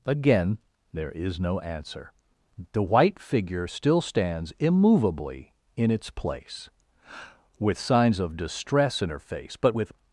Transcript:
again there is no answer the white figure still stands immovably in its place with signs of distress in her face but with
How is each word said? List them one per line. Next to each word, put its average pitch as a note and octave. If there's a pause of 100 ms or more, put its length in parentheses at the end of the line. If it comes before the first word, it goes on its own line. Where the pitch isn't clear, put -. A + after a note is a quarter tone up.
again B2+ (360)
there D#2
is E2+
no F2+
answer D#2 (640)
the A2
white A#2
figure F2+
still D#3
stands E2+
immovably A#2 (220)
in A#2
its A2
place - (880)
with G#2
signs A#2
of E2+
distress C3
in F2+
her D2
face -
but A#2+
with A2 (220)